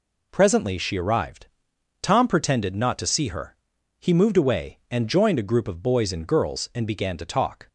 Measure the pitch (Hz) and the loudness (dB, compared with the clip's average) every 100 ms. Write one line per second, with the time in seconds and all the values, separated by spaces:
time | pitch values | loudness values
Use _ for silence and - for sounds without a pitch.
0 | _ _ _ - 196 113 98 92 - 95 | _ _ _ 2 4 4 0 -4 -2 -2
1 | 87 110 73 - - _ _ _ _ _ | 0 0 -2 -12 -20 _ _ _ _ _
2 | - 214 247 175 - 127 98 98 123 - | 2 4 4 2 2 0 0 -2 -2 -2
3 | 90 - 131 80 - _ _ _ _ _ | -4 -2 -4 -6 -10 _ _ _ _ _
4 | - 170 220 185 131 98 71 - _ 120 | 2 4 4 4 2 0 -4 -14 _ -4
5 | 113 170 220 147 98 117 107 85 123 123 | 0 2 2 0 0 -2 -2 -6 -2 0
6 | 104 87 80 156 82 69 - 120 110 107 | 0 -4 -2 0 0 -6 -8 -6 -6 -4
7 | 95 85 - 135 95 - - | -4 -6 -6 -4 -4 -6 -20